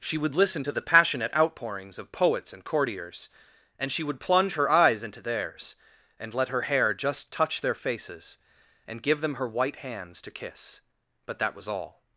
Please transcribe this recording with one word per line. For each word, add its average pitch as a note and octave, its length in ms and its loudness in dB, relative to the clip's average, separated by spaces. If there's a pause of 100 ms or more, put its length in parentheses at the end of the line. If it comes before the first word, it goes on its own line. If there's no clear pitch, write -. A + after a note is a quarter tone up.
She - 140 -4
would D3+ 180 0
listen F3 280 2
to C3 100 -4
the A2+ 100 -4
passionate D3+ 540 4
outpourings G#2 640 0
of G2 140 -14
poets C3+ 400 2
and F#2+ 100 -16
courtiers, G#2 640 -2 (500)
and C3+ 140 -4
she E3 120 -2
would C#3+ 180 -4
plunge F#3 320 4
her D3 160 2
eyes C#3 340 6
into A2 180 -12
theirs, G2+ 540 -4 (420)
and A2 160 -10
let B2+ 140 2
her B2+ 160 -2
hair B2 300 2
just - 400 -4
touch - 260 0
their B2 160 0
faces, - 600 -8 (480)
and A2+ 160 -10
give D3 180 2
them D3 140 -2
her B2+ 140 -4
white B2+ 280 -2
hands G2 460 -10
to - 80 -12
kiss - 500 -12 (460)
but A#2 120 -8
that G#2+ 160 -2
was G2 140 -10
all. F#2+ 320 -8 (160)